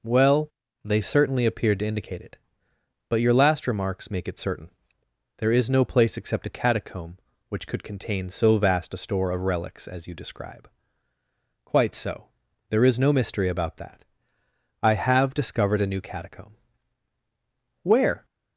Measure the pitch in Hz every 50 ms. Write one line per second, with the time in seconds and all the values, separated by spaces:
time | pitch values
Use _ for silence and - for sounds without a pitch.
0 | - 113 120 127 135 135 143 151 151 - _ _ _ _ _ _ _ 104 104 107
1 | 104 - - 147 147 - 135 127 120 113 - - - 110 104 95 101 107 110 107
2 | - - 95 87 82 - - _ _ _ _ _ _ _ _ _ _ _ _ _
3 | _ _ 117 113 117 120 120 127 139 151 156 - - 127 110 101 95 98 95 _
4 | - - 101 92 - 90 90 - - 98 90 - 80 - _ _ _ _ _ _
5 | _ _ _ _ _ _ _ _ 107 110 117 123 117 117 131 131 127 - - 127
6 | 117 113 - 113 - - - 107 - 110 - - - 123 117 107 - - - 95
7 | 85 82 90 _ _ _ _ _ _ _ 104 95 - - - 101 - - 101 95
8 | - - 104 95 92 92 - - 117 110 110 104 104 95 92 90 - - - 90
9 | - - 98 95 95 90 90 90 92 95 90 85 87 87 _ - - - 92 87
10 | 85 90 85 - - - - - - 50 50 - _ - _ _ _ _ _ _
11 | _ _ _ _ _ _ _ _ _ _ _ _ _ _ - 143 120 107 - -
12 | - 101 - - - _ _ _ _ _ _ _ _ _ 110 110 123 131 120 117
13 | 135 143 147 135 117 - - 107 95 90 87 90 85 82 _ - - - - _
14 | _ _ _ _ _ _ _ _ _ _ _ _ _ _ _ _ - 110 110 104
15 | - 127 127 131 135 135 - - - - - - 104 98 104 98 101 98 95 95
16 | - - - 87 85 85 - - 92 107 107 _ _ _ _ _ _ _ _ _
17 | _ _ _ _ _ _ _ _ _ _ _ _ _ _ _ _ _ 170 214 262
18 | 254 120 82 - _ _ _ _ _ _ _